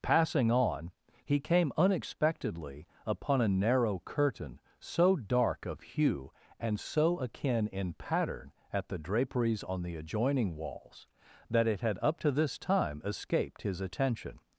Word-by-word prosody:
Passing 150 -7 +4
on, 120 -8 +1 0.3
he 145 0 +2
came 170 +1 +3
unexpectedly 155 - 0 0.2
upon 135 -3 +1
a 115 - +3
narrow 105 +1 +3
curtain, 110 - -2 0.2
so 180 +3 +4
dark 125 - 0
of - - -6
hue 65 -1 0 0.3
and 110 -3 -1
so 165 +8 +1
akin 125 -3 -1
in 95 -4 -4
pattern - - -3 0.2
at - - -2
the - - -3
draperies 115 - 0
on 95 -1 -4
the 85 -1 -5
adjoining 105 - 0
walls 80 0 -10 0.4
that 115 0 +4
it 105 -4 0
had 110 -5 0
up 155 +3 +1
to 150 - +2
this 145 0 0
time 75 - 0
escaped 105 - -2
his 95 -2 -3
attention. 115 +6 -2
115 Hz, 145 wpm, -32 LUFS, 95-145 Hz, 0.4 s, Passing